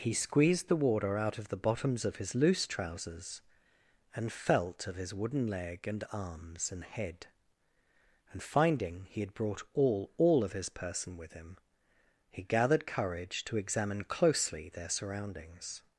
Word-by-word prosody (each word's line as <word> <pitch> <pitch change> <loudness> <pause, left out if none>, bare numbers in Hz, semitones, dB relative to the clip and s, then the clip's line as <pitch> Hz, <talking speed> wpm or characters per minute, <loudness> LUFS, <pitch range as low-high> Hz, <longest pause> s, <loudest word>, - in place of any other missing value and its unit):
He 115 - -1
squeezed 170 - +4
the 175 -5 +3
water 105 -7 +3
out 105 0 -1
of 105 -3 -9
the 100 -2 -6
bottoms 120 +2 +1
of - - -1
his 95 -3 -6
loose 165 +9 +5
trousers 85 +1 -7 0.7
and 115 -1 -4
felt 90 +4 +1
of 95 - -7
his 95 -1 -7
wooden 115 +7 -1
leg 90 -4 -5
and 105 +1 -4
arms 85 -4 -6
and 90 -3 -9
head, 85 -3 -8 1.0
and - - -11
finding 140 - +2
he 105 - -6
had 100 -1 -6
brought 105 -4 -3
all 125 -9 +3
all 165 -7 +7
of 100 - -4
his 95 -4 -4
person 90 0 -6
with 80 -1 -14
him 85 +2 -16 0.7
he 95 - -11
gathered 115 +10 +4
courage 90 -1 -3
to 115 - -2
examine 100 0 -2
closely - - +2
their - - -10
surroundings. 100 -4 -5
100 Hz, 160 wpm, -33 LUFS, 90-115 Hz, 1.0 s, all